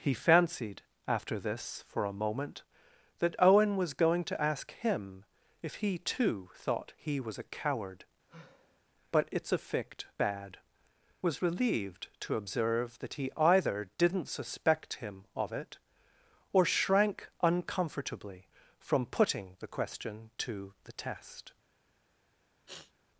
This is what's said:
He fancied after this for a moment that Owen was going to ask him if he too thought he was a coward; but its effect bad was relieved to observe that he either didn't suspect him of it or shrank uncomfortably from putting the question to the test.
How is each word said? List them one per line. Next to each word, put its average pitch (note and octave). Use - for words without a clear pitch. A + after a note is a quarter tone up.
He C3+
fancied D#3+
after A2+
this G#2+
for A2
a G2+
moment A2
that E3+
Owen G3+
was F3
going E3+
to -
ask D3+
him G2
if D3+
he G3
too A2+
thought -
he D3
was A2+
a B2+
coward; G#2
but D3+
its -
effect -
bad G2+
was E3+
relieved E3+
to C#3
observe A2+
that -
he C3+
either C#3
didn't F3
suspect -
him G2+
of G#2+
it -
or F#3
shrank G3
uncomfortably D3
from B2+
putting F#2+
the G#2+
question A2
to G2
the -
test. -